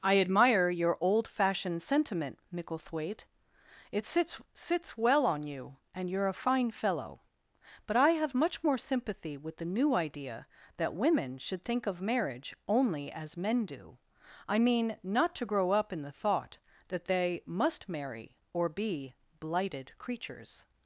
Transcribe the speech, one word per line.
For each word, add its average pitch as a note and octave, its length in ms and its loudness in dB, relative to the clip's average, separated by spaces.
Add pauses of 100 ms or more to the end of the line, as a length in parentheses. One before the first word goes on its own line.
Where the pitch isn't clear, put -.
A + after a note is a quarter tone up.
"I G3 140 4
admire G3 500 6
your E3+ 320 2
old G#3 280 2
fashioned F#3+ 560 0
sentiment, G3+ 560 -2 (120)
Micklethwaite. E3 760 -6 (680)
It G#3+ 160 -4
sits - 340 0 (100)
sits - 460 -4
well B3 300 4
on D3 180 0
you, C3+ 320 -10 (160)
and F#3 160 -4
you're G3 180 0
a F#3+ 160 -4
fine C4 280 2
fellow. C#3 500 -2 (640)
But G#3+ 120 0
I D#4 200 6
have D4+ 160 0
much C#4+ 300 0
more C#4 160 2
sympathy G#3 580 -4
with D#3 200 -8
the E3+ 160 -4
new C4+ 200 4
idea C#3+ 540 -2 (300)
that E3 180 0
women F3+ 420 2
should - 260 -6
think A#3+ 220 -2
of F3 160 -2
marriage F#3 540 -2 (120)
only G3 440 2
as D#3 260 -8
men G#3+ 300 0
do, A#2+ 320 -12 (480)
I G#3 100 0
mean, A#3 460 2
not A#3 320 0
to B3 100 -4
grow G3 240 2
up G#3 240 2
in D#3+ 80 -6
the C#3+ 160 -10
thought - 400 -2 (300)
that F3+ 180 -4
they F3+ 400 0
must G#3+ 420 -2
marry C#3 480 -8 (180)
or E3+ 160 2
be D#3+ 440 -4 (260)
blighted D#3 600 -4
creatures. - 680 -10 (200)